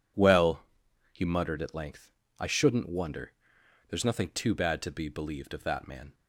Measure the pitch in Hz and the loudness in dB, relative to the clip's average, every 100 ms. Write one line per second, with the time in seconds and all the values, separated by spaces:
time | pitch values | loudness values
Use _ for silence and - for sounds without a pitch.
0 | _ - 98 92 85 80 _ _ _ _ | _ 4 8 8 6 2 _ _ _ _
1 | _ - 87 87 82 76 73 80 76 - | _ -4 -2 0 -2 -4 -6 -8 -10 -14
2 | - _ _ _ 90 - 147 117 - 87 | -20 _ _ _ -6 2 2 2 -4 -6
3 | 82 69 65 _ _ _ _ _ _ 90 | -6 -8 -12 _ _ _ _ _ _ -4
4 | 120 117 90 - 120 101 85 80 - 76 | -2 -2 -4 -2 -2 0 0 -2 -6 -6
5 | 76 78 76 73 67 73 - 71 - 65 | -8 -6 -8 -8 -10 -8 -6 -6 -8 -16
6 | 69 _ | -16 _